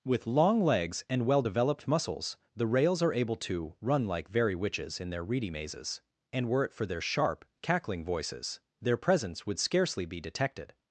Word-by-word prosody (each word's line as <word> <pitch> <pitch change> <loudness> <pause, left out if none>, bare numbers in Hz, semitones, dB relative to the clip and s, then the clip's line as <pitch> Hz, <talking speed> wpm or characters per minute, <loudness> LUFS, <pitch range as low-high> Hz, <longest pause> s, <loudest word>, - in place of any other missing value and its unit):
With 125 -3 0
long 160 - +5
legs 90 - +2
and 125 -2 +1
well 140 0 +5
developed 120 +5 +1
muscles 155 +3 -1 0.2
the 115 - 0
rails 155 +10 +4
are 165 -1 +4
able 120 -3 0
to 85 -5 -5
"run 130 0 +2
like 85 -2 -4
very 115 -2 +2
witches 100 0 -3
in 90 - -6
their 85 -1 -5
reedy 120 -4 -2
mazes, 75 -2 -6 0.3
and 125 -2 -1
were 135 +3 +3
it - - -7
for - - -3
their - - -5
sharp, - - 0 0.2
cackling 110 - -1
voices, - - -4 0.2
their 120 -1 +1
presence 150 - +1
would 100 - -3
scarcely 175 - +2
be 85 0 -9
detected." - - -4
120 Hz, 185 wpm, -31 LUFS, 90-145 Hz, 0.3 s, long